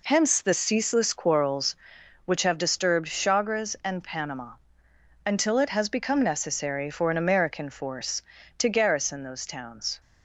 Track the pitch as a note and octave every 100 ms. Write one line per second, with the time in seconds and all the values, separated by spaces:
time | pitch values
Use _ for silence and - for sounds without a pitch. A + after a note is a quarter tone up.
0 | - D4+ D4+ - - F3 - A3 - A#3
1 | A3 - F3 D#3 C#3+ C#3 C#3+ - - -
2 | - - - F3+ F#3 D#3+ E3+ - F#3 E3+
3 | D#3+ - G3+ G3 G#3 G#3+ G#3+ - F#3+ F#3
4 | - E3 D3 C3+ A#2+ - _ _ _ _
5 | _ _ - G3+ G#3 A#3+ C#4 G3+ G#3 B3+
6 | - C#4+ A3 D3 D#3 - C#3+ C#3 C#3+ -
7 | E3+ E3 E3+ F#3+ D#3+ - C#3+ - C#3 C3
8 | - - - - - _ A#3+ A3 G#3 D3
9 | - C#3 C3+ C3 - C#3 A#2+ A2+ - -
10 | _ _